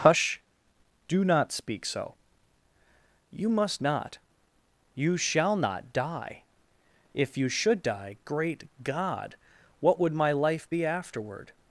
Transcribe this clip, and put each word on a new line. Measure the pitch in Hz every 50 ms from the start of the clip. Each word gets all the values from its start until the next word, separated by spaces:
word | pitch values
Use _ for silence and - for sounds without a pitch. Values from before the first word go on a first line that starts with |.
| -
"Hush! | 156 170 - - - - - _ _ _ _ _ _ _ _ _ _ _ _ _
do | - 160 190 196
not | 185 170 151 131 -
speak | - - - - 110 90 -
so. | - - 101 101 - - _ _ _ _ _ _ _ _ _ _ _ _ _ _ _ _ _ _ _ _ _ _ _
You | - - 190 226
must | 226 214 208 190 - -
not, | 131 143 151 120 - - - - _ _ _ _ _ _ _ _ _ _ _ _ _ _ _
you | 127 139 165 180
shall | 170 - - - 156 160 196 214
not | 196 143 101 95 - - - -
die! | 131 127 160 170 135 - - - - _ _ _ _ _ _ _ _ _ _ _ _ _ _ _
If | 139 139 131 -
you | 135 135 127
should | - - - 214 233 185
die | - 120 104 101 101 101 104 - _
great | - 151 151 160 165 151 - - - _ - 120
God! | 139 135 160 190 185 139 98 101 104 - _ _ _ - - - _ _ _
what | 147 165 185 -
would | 175 160
my | 151 156 151 147
life | 147 139 147 156 160 160 - _
be | 170 170 165
afterward?" | 156 165 180 175 - - 117 107 107 98 - - - - _ _ _